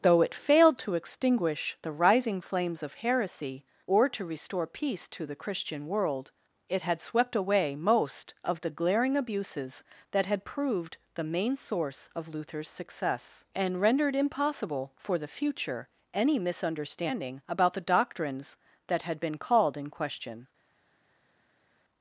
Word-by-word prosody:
Though 170 Hz, -2 st, +8 dB
it -, -, -2 dB
failed 315 Hz, -1 st, +7 dB
to 195 Hz, -, -2 dB
extinguish 170 Hz, -, 0 dB
the 160 Hz, -, -4 dB
rising 195 Hz, +6 st, +5 dB
flames 175 Hz, -3 st, -2 dB
of 150 Hz, -1 st, -7 dB
heresy 190 Hz, -, -1 dB, 0.2 s
or 210 Hz, +8 st, +6 dB
to 215 Hz, -7 st, -5 dB
restore 165 Hz, +2 st, -4 dB
peace 255 Hz, -, -5 dB
to 160 Hz, -, -7 dB
the 145 Hz, -, -7 dB
Christian 160 Hz, -6 st, -5 dB
world, 150 Hz, -8 st, -1 dB, 0.4 s
it 190 Hz, 0 st, 0 dB
had 170 Hz, -2 st, 0 dB
swept 245 Hz, +7 st, +1 dB
away 195 Hz, -8 st, +2 dB
most 180 Hz, 0 st, +1 dB
of 175 Hz, -2 st, -2 dB
the 165 Hz, -, -3 dB
glaring 205 Hz, -, +2 dB
abuses 200 Hz, -, -3 dB, 0.3 s
that 195 Hz, -1 st, +2 dB
had 200 Hz, 0 st, -1 dB
proved 215 Hz, -, -3 dB, 0.2 s
the 165 Hz, -, -4 dB
main 180 Hz, +11 st, 0 dB
source 165 Hz, -, -4 dB
of 165 Hz, -1 st, -6 dB
Luther's 155 Hz, 0 st, -7 dB
success, -, -, -5 dB
and 185 Hz, -1 st, -1 dB
rendered 270 Hz, +8 st, +4 dB
impossible 275 Hz, -, -1 dB
for 175 Hz, +5 st, -2 dB
the 150 Hz, -, -7 dB
future 290 Hz, -, -3 dB, 0.3 s
any 295 Hz, -2 st, +4 dB
misunderstanding 160 Hz, -6 st, -3 dB
about 180 Hz, -1 st, +3 dB
the 190 Hz, -3 st, -6 dB
doctrines 160 Hz, -, +1 dB, 0.3 s
that 175 Hz, -2 st, 0 dB
had 165 Hz, -2 st, -4 dB
been 155 Hz, -2 st, -3 dB
called 210 Hz, -, +4 dB
in 145 Hz, 0 st, -8 dB
question. 135 Hz, -6 st, -6 dB
180 Hz, 145 wpm, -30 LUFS, 155-220 Hz, 0.4 s, Though